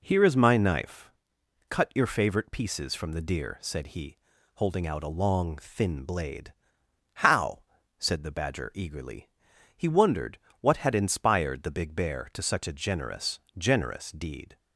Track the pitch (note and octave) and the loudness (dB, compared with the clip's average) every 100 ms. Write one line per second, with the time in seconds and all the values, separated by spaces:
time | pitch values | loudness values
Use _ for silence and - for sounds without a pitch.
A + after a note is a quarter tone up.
0 | - G3 G3 C3 A#2+ A#2 G2+ D2+ - - | 2 4 6 8 6 6 4 2 -4 -14
1 | - _ _ _ _ _ _ - D#3 C3+ | -20 _ _ _ _ _ _ -2 0 2
2 | B2 - G#2 G2 - - A#2 - C2+ - | 0 2 2 2 -4 -6 -6 -6 -8 -6
3 | E2 D#2+ D#2+ F2 A#1 - - E2 D2 - | -6 -6 -2 -2 -2 -10 -8 -8 -8 -10
4 | C#2+ _ _ _ _ _ G2+ F#2 E2 D2+ | -12 _ _ _ _ _ -2 -2 -4 -4
5 | D2 E2 G2+ F#2+ E2+ D2+ - - G2+ D2 | -6 -2 0 2 0 -6 -12 -4 -2 -2
6 | C2+ F2+ D2+ B1 - _ _ _ _ _ | -4 -6 -6 -8 -16 _ _ _ _ _
7 | _ - - C#3 C2 - _ _ _ _ | _ 2 4 6 2 -8 _ _ _ _
8 | - E2 D2+ D2 D2 C#2+ A#1+ - F2 D2 | -4 -4 -4 -4 -6 -6 -10 -8 -8 -8
9 | B1+ G1+ _ _ _ _ _ _ E3+ D#3+ | -12 -14 _ _ _ _ _ _ 0 4
10 | G#3+ G2 A1+ - _ _ B2+ D#3 C#3 A2 | 4 2 -4 -10 _ _ 2 4 2 2
11 | G2+ - A2+ G2+ D2 C2+ E2 D2 D#2+ E2 | 2 2 4 4 2 -4 -4 -4 -4 -2
12 | E2+ C2+ - - - G2+ - C#2+ - F2+ | -2 -4 -8 -8 -4 -4 -4 -6 -4 -2
13 | B1 G1+ - - _ F#2+ F#2+ C3 A#1 G1+ | -4 -6 -8 -8 _ -4 2 2 0 -6
14 | - D#2 E2+ C2+ - - _ | -12 -10 -8 -8 -14 -20 _